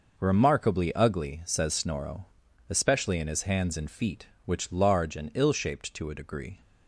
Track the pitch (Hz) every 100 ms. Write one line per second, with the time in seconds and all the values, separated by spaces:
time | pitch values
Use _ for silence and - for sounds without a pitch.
0 | _ _ 95 98 135 143 117 92 85 -
1 | 117 90 71 80 85 - 80 - 85 73
2 | 71 80 - _ _ _ - - - 135
3 | - 87 78 76 - 95 90 80 76 -
4 | 110 - - _ - 87 - 90 98 92
5 | 82 76 76 - 151 - 80 73 - -
6 | 78 73 73 73 64 95 _ _